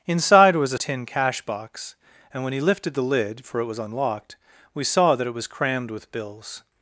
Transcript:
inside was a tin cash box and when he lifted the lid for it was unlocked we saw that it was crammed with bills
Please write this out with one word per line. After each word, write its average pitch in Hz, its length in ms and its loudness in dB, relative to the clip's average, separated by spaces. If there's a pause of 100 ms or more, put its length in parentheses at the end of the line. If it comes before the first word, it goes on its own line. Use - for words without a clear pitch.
inside 185 480 6
was 139 180 0
a 127 60 -4
tin 127 320 -6
cash 131 360 -2
box - 540 -12 (380)
and 131 100 -6
when 131 80 -4
he 135 80 -4
lifted 170 320 0
the 135 100 -2
lid 120 440 -2
for - 120 -6
it 117 60 0
was 113 140 -6
unlocked 113 580 -4 (380)
we 143 100 -6
saw 170 320 4
that 123 100 -2
it 120 80 -6
was 117 140 -8
crammed 131 420 -4
with 107 220 -12
bills 107 500 -10 (200)